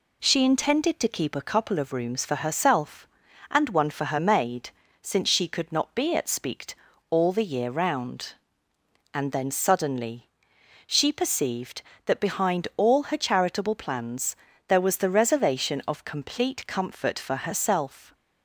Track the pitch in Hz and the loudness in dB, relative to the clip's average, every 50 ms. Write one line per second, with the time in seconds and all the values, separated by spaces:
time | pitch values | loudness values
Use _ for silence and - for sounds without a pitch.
0 | _ _ _ _ - - - 269 262 262 269 - - - 294 311 302 349 311 _ | _ _ _ _ 0 2 2 4 4 4 4 4 4 2 2 4 2 0 0 _
1 | - 226 - - 160 147 - 143 - - - 214 - - 202 160 139 - 139 127 | -2 -2 0 -2 -4 -2 -2 -6 -6 0 0 0 2 2 -2 -2 -2 -2 -4 -4
2 | 120 120 123 - - - 147 - - 156 - - - 285 240 165 147 - - - | -4 -4 -4 -6 -4 -4 -4 -2 -2 -4 -4 2 4 4 4 4 2 -2 -10 -20
3 | - _ _ _ _ _ - - - - - 294 302 254 190 160 147 151 - - | -20 _ _ _ _ _ -20 -20 -14 -2 0 0 0 4 2 2 2 2 0 -4
4 | 151 131 151 143 165 202 214 175 120 120 123 123 - - _ _ _ _ _ _ | -4 -2 0 0 2 4 4 2 2 -2 -6 -10 -10 -14 _ _ _ _ _ _
5 | - - - 196 175 - - - 180 160 - - 165 _ 160 156 - _ _ 233 | -12 -2 -2 0 2 2 0 0 0 -2 -4 -6 -6 _ -2 -2 -2 _ _ -2
6 | 277 330 339 - - - - - - 135 - _ - - - _ _ _ _ _ | -2 0 0 -2 -2 -2 -6 -4 -4 -6 -8 _ -12 -16 -16 _ _ _ _ _
7 | _ _ 165 165 165 180 185 220 226 180 139 123 120 123 123 156 180 180 151 127 | _ _ 2 4 4 4 2 0 -2 -2 -2 -4 -4 -2 -2 -2 -2 0 -2 -2
8 | 123 123 127 131 - - - _ _ _ _ _ _ _ _ _ _ _ _ _ | -6 -8 -10 -10 -12 -14 -14 _ _ _ _ _ _ _ _ _ _ _ _ _
9 | _ _ - 147 143 139 135 135 135 135 131 - - - 190 185 170 143 135 123 | _ _ -6 -4 -4 -2 -2 -2 -2 -2 -2 0 2 2 2 2 2 -2 -2 -4
10 | 120 113 117 120 _ _ _ _ _ _ _ _ _ _ - - _ - - - | -6 -8 -8 -12 _ _ _ _ _ _ _ _ _ _ -20 -20 _ -2 0 2
11 | - 294 294 - 359 - - - 147 127 120 120 127 - - - _ - - _ | 2 2 0 0 -2 -2 0 0 0 -2 -2 -4 -8 -10 -12 -16 _ -18 -20 _
12 | _ - - - - 190 - - 190 185 180 180 170 - _ - 202 226 254 285 | _ -2 0 0 0 -2 0 0 0 0 0 0 -2 -4 _ 2 4 4 4 4
13 | 285 - 302 302 - - 214 185 180 180 - - 185 208 220 - - - 135 123 | 2 -2 -4 -4 0 2 2 2 2 2 0 -2 -2 -2 -4 -4 -4 -6 -4 -4
14 | 117 117 120 127 - - - _ - _ _ _ _ - 196 185 185 190 185 - | -4 -6 -6 -6 -6 -6 -6 _ -20 _ _ _ _ 4 4 4 6 4 2 2
15 | - 185 185 208 233 - 311 285 240 151 131 131 - - 151 135 - - 151 - | 0 2 4 4 4 4 4 4 4 2 2 0 -2 -2 -2 -4 -4 -6 -6 -6
16 | _ - - 147 139 - - - 247 262 262 - - - - 196 185 185 - - | _ -10 -10 -8 -10 -8 -4 -2 -2 -2 -2 -8 -12 -6 -4 -4 -4 -4 -6 -4
17 | - 131 - - - - 135 131 - 170 202 - - - 202 165 143 135 - - | -4 -2 -2 -4 -6 -6 -6 -4 -4 -4 -4 -2 2 2 2 2 0 -4 -10 -20
18 | - - _ _ _ _ _ _ | -20 -20 _ _ _ _ _ _